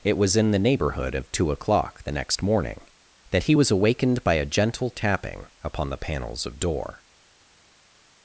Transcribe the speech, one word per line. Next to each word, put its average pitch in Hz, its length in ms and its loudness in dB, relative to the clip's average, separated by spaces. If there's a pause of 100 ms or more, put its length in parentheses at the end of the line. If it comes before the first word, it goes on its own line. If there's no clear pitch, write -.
It 98 140 2
was 98 180 2
in 110 140 4
the 101 100 4
neighborhood 73 540 0
of 67 180 -6
two 78 200 0
o'clock - 520 -2
the - 80 -6
next 71 300 -4
morning 90 400 0 (480)
that 92 140 2
he 151 100 4
was 147 180 4
awakened 120 540 2
by 87 120 2
a 73 100 0
gentle 110 440 0
tapping 90 580 -4 (140)
upon 76 280 -4
the 65 80 -6
panels 58 480 -6
of 60 120 -10
door. 78 460 -4 (1200)